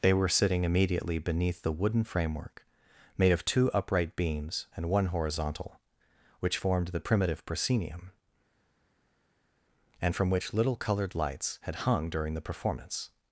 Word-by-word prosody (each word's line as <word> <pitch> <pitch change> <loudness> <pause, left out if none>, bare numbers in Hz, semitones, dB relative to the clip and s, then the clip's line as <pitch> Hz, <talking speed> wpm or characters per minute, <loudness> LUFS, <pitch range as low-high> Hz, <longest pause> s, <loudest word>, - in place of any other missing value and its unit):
They 95 - +7
were 95 -1 +3
sitting 90 -1 +4
immediately 90 -1 +2
beneath 85 +2 -1
the 80 - 0
wooden 105 +8 +1
framework 80 -8 -4 0.5
made 95 -1 +6
of 90 +1 +1
two 130 0 +4
upright 90 -4 0
beams 80 -2 -2
and 85 0 -4
one 100 0 +3
horizontal, 80 -3 -3 0.6
which 90 0 +1
formed 90 -2 0
the 85 -3 -4
primitive 95 -6 +1
proscenium, 90 - -2 1.9
and 85 -1 +1
from 95 -1 +2
which 90 -1 0
little 115 +4 +2
coloured 100 -4 -2
lights 75 -4 -2
had - - -6
hung 80 +2 +2
during 80 0 -2
the 80 - -4
performance. - - -5
90 Hz, 145 wpm, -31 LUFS, 80-95 Hz, 1.9 s, They